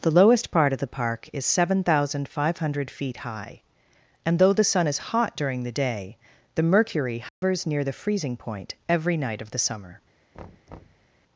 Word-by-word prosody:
The 165 - +3
lowest 215 +8 +7
part 150 -5 +3
of 135 - -3
the 140 - -3
Park 115 -2 -4
is 140 -3 -5
seven 190 +4 +3
thousand 145 -4 +1
five 155 +3 -1
hundred 145 -4 -3
feet 135 -3 -7
high; 110 -4 -10 0.6
and 165 +1 +2
though 190 +1 +7
the 215 - +4
sun 180 -5 +3
is 145 -1 -3
hot 230 -1 0
during 130 -4 -3
the 120 -1 -6
day, 115 -6 -3 0.4
the 160 - +2
mercury 165 - +2
hovers 185 +8 -3
near 145 -2 -1
the 135 - -3
freezing 150 -8 -3
point 105 -6 -9
every 170 0 +1
night 115 -8 -4
of 110 - -12
the 125 - -9
summer. 105 -7 -2
145 Hz, 180 wpm, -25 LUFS, 125-175 Hz, 0.6 s, lowest